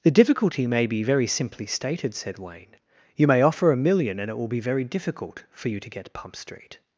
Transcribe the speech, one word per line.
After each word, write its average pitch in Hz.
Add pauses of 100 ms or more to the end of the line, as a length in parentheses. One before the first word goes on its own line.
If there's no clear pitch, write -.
"The 165
difficulty 208
may 120
be 110
very 127
simply 117
stated," 131
said 87
Wayne. 85 (400)
"You 151
may 131
offer 156
a 131
million 135
and 104
it 110
will 117
be 117
very 127
difficult 123
for -
you 104
to 110
get -
Pump -
Street." - (200)